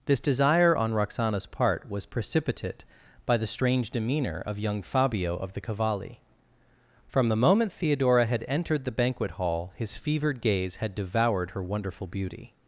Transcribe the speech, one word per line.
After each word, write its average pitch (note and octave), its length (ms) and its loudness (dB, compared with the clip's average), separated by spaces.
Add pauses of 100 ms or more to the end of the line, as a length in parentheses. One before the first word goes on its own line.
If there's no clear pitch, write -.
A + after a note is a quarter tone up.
This C#3 140 2
desire D3+ 560 4
on A2+ 180 0
Roxana's G#2+ 520 0
part A#2 440 0
was G#2 160 -4
precipitate - 800 -4 (400)
by A#2+ 120 2
the A2 100 -2
strange B2+ 440 0
demeanor A2+ 540 -2
of G2+ 120 -4
young G#2 240 -2
Fabio G#2 560 0
of F#2 160 -6
the G2 80 -6
Cavalli. G#2+ 580 -4 (880)
From B2+ 180 2
the A2+ 80 4
moment F#3 360 4
Theodora C3 540 2
had A2+ 220 -2
entered D3 380 -2
the B2+ 60 -2
banquet A#2+ 400 0
hall F2 440 -2
his - 220 -4
fevered D3 440 -2
gaze F#2+ 360 0
had G2+ 180 -4
devoured G2 560 0
her F#2+ 140 -6
wonderful F#2+ 440 -4
beauty. F#2+ 460 -6 (140)